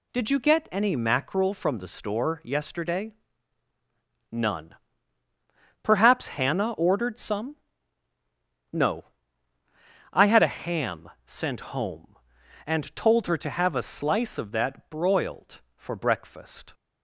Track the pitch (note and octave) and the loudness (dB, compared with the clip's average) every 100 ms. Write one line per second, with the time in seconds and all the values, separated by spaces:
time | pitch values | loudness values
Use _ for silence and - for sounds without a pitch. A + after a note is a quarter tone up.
0 | _ B3 A3 C#4 D4 D#4+ D#4+ G3 G#3 C#3 | _ -4 0 2 4 2 2 -2 0 0
1 | A2+ B2+ - F#3+ F#3+ G3+ D#3+ A2+ F2+ - | 2 2 0 0 0 0 -2 -2 -8 -8
2 | G#2+ A2 C#3 E3 - C#3 D3 - D#3+ F3 | -4 -2 -2 -4 -4 -4 -4 -6 -4 -4
3 | A3 _ _ _ _ _ _ _ _ _ | -6 _ _ _ _ _ _ _ _ _
4 | _ _ _ A#2 A2 E2+ D#2+ - _ _ | _ _ _ -2 -2 -2 -10 -20 _ _
5 | _ _ _ _ _ _ _ _ - G3 | _ _ _ _ _ _ _ _ 2 6
6 | A3+ B3+ - - C3 F3 A3 A3 E3+ G3 | 6 4 -2 -2 0 0 -2 0 0 2
7 | A#3+ A3 - G3+ B3 D4 _ _ _ _ | -2 -6 -6 -6 -6 -14 _ _ _ _
8 | _ _ _ _ _ _ _ E3 A#2+ E2 | _ _ _ _ _ _ _ 0 0 0
9 | - _ _ _ _ _ _ _ _ - | -12 _ _ _ _ _ _ _ _ -20
10 | - - G3+ A3 D#3 - E3+ E3+ A#2 E2 | -4 4 6 6 4 0 -4 -4 -4 -6
11 | E2+ - - - D3+ B2 - C3+ G#2 D#2+ | -14 -20 -20 -6 -6 -6 -6 -4 -4 -6
12 | - - _ _ _ - - D#3+ - - | -16 -20 _ _ _ -16 -2 -2 -2 0
13 | A3 A3+ F#3 E3 D3 B2+ F3+ C#3+ - - | 4 4 2 -2 -2 0 0 0 -6 -4
14 | D3 G3+ A#3+ - G#2 A2 B2+ - _ D#3 | 0 0 -2 -6 -4 -2 -2 -4 _ -2
15 | F3+ F#3+ F#2+ D2 - - _ _ - G#2+ | 2 2 0 -6 -18 -20 _ _ -10 -2
16 | A#2+ A2 - - D#2 - - - _ _ | 2 0 -2 -20 -18 -20 -20 -20 _ _